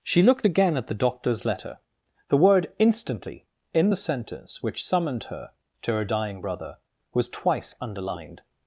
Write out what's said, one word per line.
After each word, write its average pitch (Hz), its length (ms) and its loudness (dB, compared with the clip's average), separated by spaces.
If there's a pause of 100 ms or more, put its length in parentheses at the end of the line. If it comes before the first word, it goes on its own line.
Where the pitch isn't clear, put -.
She - 180 2
looked 240 260 6
again 180 320 4
at 123 100 -4
the - 80 -4
doctor's 120 500 0
letter. - 340 -4 (500)
The 143 80 4
word 180 420 4
"instantly," 135 680 0 (260)
in 175 180 4
the 202 60 2
sentence - 640 -4
which - 220 -2
summoned 165 400 0
her 71 260 -10 (320)
to 117 100 -2
her 110 120 0
dying 104 380 -4
brother, 87 340 -6 (380)
was 123 140 0
twice - 520 -2
underlined. 92 640 -8 (240)